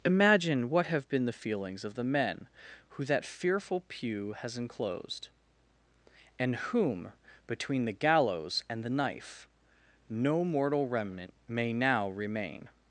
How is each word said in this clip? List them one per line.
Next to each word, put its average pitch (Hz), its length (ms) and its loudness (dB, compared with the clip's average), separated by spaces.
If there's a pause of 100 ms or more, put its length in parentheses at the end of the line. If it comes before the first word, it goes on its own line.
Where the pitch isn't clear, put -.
Imagine 175 680 4
what 170 160 4
have 156 220 0
been 131 160 2
the 120 60 0
feelings 98 520 -4
of 104 100 -6
the 120 100 -4
men 127 440 0 (420)
who - 160 -6
that 135 180 2
fearful 185 640 -2
pew 104 520 -4
has 120 180 -8
enclosed, 117 680 -6 (1120)
and 127 160 2
whom, 117 560 0 (340)
between 127 400 0
the 110 60 0
gallows 107 760 2
and 113 160 -6
the 117 60 -4
knife, 127 580 -4 (600)
no 139 340 0
mortal 143 440 2
remnant 98 460 -4 (140)
may 117 240 0
now 117 380 2
remain! 104 580 -4 (240)